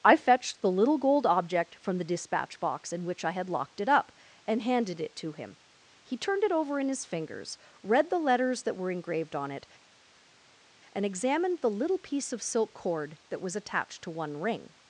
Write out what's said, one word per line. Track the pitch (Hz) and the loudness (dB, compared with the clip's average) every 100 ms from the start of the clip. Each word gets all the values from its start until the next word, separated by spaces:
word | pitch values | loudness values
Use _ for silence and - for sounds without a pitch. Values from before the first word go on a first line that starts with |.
I | 208 | 8
fetched | 311 - 247 - - | 8 8 4 4 0
the | 196 | 2
little | 185 240 302 | 4 4 4
gold | 269 285 226 | 4 4 4
object | 175 170 175 170 - | 2 2 -2 -2 -6
from | - 185 | -4 -4
the | |
dispatch | 165 170 - 170 135 - | -2 -4 -2 -4 -4 -4
box | 165 135 - | -4 -4 -6
in | 175 | -6
which | 175 175 | -6 -4
I | 165 | -4
had | 180 185 | -4 -4
locked | 160 139 - | -4 -6 -4
it | 202 | 2
up, | 285 - - - - - | 2 2 -14 -20 -12 -4
and | 226 | -2
handed | 220 247 202 165 | 2 0 0 -4
it | 160 - | -8 -8
to | 160 | -10
him. | 147 104 - _ _ _ - | -10 -14 -14 _ _ _ -20
He | - 254 | -10 -6
turned | - 392 | -2 0
it | 415 | 2
over | 330 285 285 | 0 0 -2
in | 269 | -2
his | 262 | -4
fingers, | - 170 156 104 - - - - | -6 -6 -6 -10 -12 -14 -18 -14
read | 190 247 320 | 2 2 4
the | 359 | 0
letters | 302 247 254 254 | 2 2 2 0
that | - | -4
were | 190 185 | -4 -4
engraved | 180 170 165 160 | -4 -4 -4 -2
on | 151 139 | -4 -4
it, | 139 - - - _ _ - _ _ - - _ - - | -8 -12 -20 -20 _ _ -20 _ _ -20 -20 _ -20 -12
and | 196 202 | -4 -4
examined | 185 254 294 370 349 | -2 0 2 0 0
the | 240 | 0
little | 202 320 370 | 0 0 -2
piece | - 285 - | -2 -6 -4
of | 233 | -6
silk | - 226 214 | -2 0 0
cord | - 196 165 151 156 _ | -2 -4 -2 -4 -12 _
that | - | -8
was | 185 | -6
attached | 196 - 185 - - | -6 -4 -4 -4 -10
to | - | -10
one | 165 151 147 | -8 -6 -4
ring. | 196 185 - - | -4 -4 -8 -20